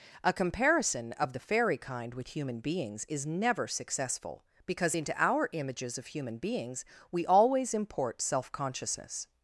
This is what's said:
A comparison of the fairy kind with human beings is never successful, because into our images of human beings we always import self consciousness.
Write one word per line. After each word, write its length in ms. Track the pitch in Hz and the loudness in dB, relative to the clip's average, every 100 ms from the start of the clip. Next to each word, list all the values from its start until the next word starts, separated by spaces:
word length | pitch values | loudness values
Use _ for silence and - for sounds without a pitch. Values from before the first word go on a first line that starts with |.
| - - | -20 0
A 100 | 180 | 0
comparison 800 | 180 180 170 269 330 - 131 117 | 2 0 4 4 6 4 -2 -6
of 200 | - 143 | -2 -2
the 60 | 160 | -2
fairy 380 | - 220 226 143 | 0 2 4 0
kind 360 | - 123 120 | -2 -6 -6
with 160 | 123 127 | -8 -8
human 300 | 151 135 117 | -6 -4 -4
beings 460 | 143 180 113 107 - | -2 -2 -4 -6 -6
is 200 | 147 143 | -4 -2
never 400 | 170 233 202 113 | 0 0 0 -2
successful, 760 | - 123 - 127 - 87 67 _ _ | -4 -4 -4 -2 -4 -8 -12 _ _
because 300 | - 180 170 | -8 -2 0
into 200 | 170 151 - | 0 -2 2
our 320 | 165 277 302 | 4 4 0
images 460 | 165 135 123 123 120 | -2 -4 -4 -6 -6
of 100 | - | -8
human 300 | 151 127 113 | -6 -6 -4
beings 480 | 190 233 123 127 - - - | -4 -2 -4 -8 -12 -20 -4
we 140 | 175 - | -2 6
always 480 | 190 240 269 254 | 8 8 4 0
import 480 | 214 208 - 127 - | -2 -2 -2 -2 -2
self 300 | - 135 - | -2 -2 -2
consciousness. 760 | - 135 131 117 - - - - _ | -6 -4 -4 -6 -6 -8 -12 -12 _